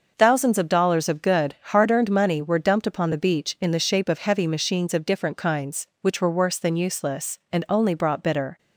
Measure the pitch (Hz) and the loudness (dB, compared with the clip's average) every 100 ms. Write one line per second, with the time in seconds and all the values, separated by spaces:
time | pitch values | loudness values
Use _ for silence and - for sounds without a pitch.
0 | _ - 220 262 262 208 160 175 180 165 | _ 2 4 6 2 0 2 2 4 2
1 | 160 151 190 180 143 - - 208 214 233 | 0 -2 2 2 0 -6 0 2 4 2
2 | 220 196 202 156 147 170 175 208 208 - | 2 2 2 0 0 0 2 2 0 -2
3 | 170 156 185 160 - - 180 165 - 190 | -2 0 0 0 -4 -4 -2 -2 0 0
4 | 185 160 208 202 165 160 - 185 175 165 | 0 -2 -2 0 0 -2 -2 -2 -2 -2
5 | 156 196 165 - 175 151 139 - - _ | -2 -2 -4 -4 -2 -2 -4 -8 -12 _
6 | 190 - 180 170 180 - 175 165 180 - | -4 0 -2 0 -2 0 -2 0 -2 -4
7 | 147 170 - - _ 175 - 208 220 165 | -6 -6 -8 -12 _ -4 0 0 2 0
8 | 160 143 165 147 135 - _ | -2 0 -2 -2 -4 -10 _